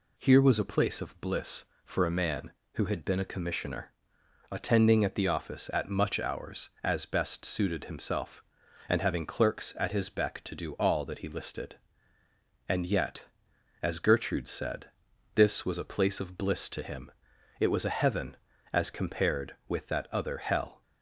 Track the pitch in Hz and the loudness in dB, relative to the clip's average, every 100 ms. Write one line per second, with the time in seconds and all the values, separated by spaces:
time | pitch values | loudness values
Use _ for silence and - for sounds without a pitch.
0 | _ _ - 131 135 110 98 - 110 - | _ _ 6 8 8 6 2 0 0 0
1 | 90 - 92 90 - - - _ - - | -6 -6 -2 -2 -2 -6 -6 _ -6 0
2 | 87 87 85 69 - _ _ - 98 95 | 2 2 0 -2 -6 _ _ -4 -2 -2
3 | 82 95 98 98 87 - - 60 - _ | -2 -2 -2 -4 -4 -4 -6 -8 -10 _
4 | _ _ _ _ _ 98 - 113 110 110 | _ _ _ _ _ -8 2 6 6 6
5 | 101 - 95 80 - 73 - 82 - 98 | 4 0 0 0 -4 -10 -4 -4 -2 0
6 | 101 - 60 69 - - - _ - 82 | 0 0 -4 -6 -8 -10 -12 _ -2 -2
7 | - 90 80 - - - 95 80 - 73 | 0 -2 -2 -4 -4 0 0 0 -6 -6
8 | - 82 65 - _ _ _ - - 90 | -2 -2 -4 -14 _ _ _ -20 -2 0
9 | 98 85 80 - 110 - - - 95 104 | 0 -2 -6 2 2 2 -8 -4 -2 -2
10 | 92 - 71 - - 76 82 - 101 80 | -4 -4 -4 -6 -12 -8 -8 0 2 2
11 | 73 73 78 78 - - - - _ _ | -2 -6 -8 -8 -8 -8 -10 -12 _ _
12 | _ _ _ _ _ _ - 92 87 95 | _ _ _ _ _ _ -4 -2 0 0
13 | 67 - - _ _ _ _ _ 82 82 | 0 -8 -18 _ _ _ _ _ -4 0
14 | - 110 - 76 67 - 62 - - _ | 4 4 4 -4 -4 -6 -6 -8 -12 _
15 | _ _ _ - 107 - 90 87 - - | _ _ _ 6 6 6 -2 -4 -4 0
16 | 98 - 90 90 98 90 - - 85 67 | 0 0 -6 -4 -2 -2 -2 -4 -6 -8
17 | - _ _ _ _ _ 107 95 98 - | -10 _ _ _ _ _ 0 2 0 2
18 | 139 98 69 - _ _ _ 87 85 - | 0 0 -6 -12 _ _ _ 0 0 -2
19 | 90 - 90 71 69 - _ 85 - 76 | -4 0 0 0 -6 -12 _ -4 -2 -4
20 | - 107 78 69 - 87 - - _ _ | -2 -6 -4 -6 -2 -2 -2 -14 _ _